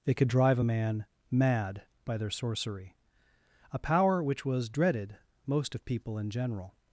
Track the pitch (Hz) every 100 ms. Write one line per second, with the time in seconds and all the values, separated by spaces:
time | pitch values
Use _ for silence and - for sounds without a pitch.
0 | - 127 127 127 131 123 117 113 110 110
1 | 107 _ _ 127 131 117 98 101 - _
2 | - 113 107 - 120 107 113 98 92 _
3 | _ _ _ _ _ _ - 131 - 165
4 | 190 185 143 139 139 127 113 123 180 120
5 | 101 104 _ _ - 147 139 - - 120
6 | - 107 104 113 123 104 92 _ _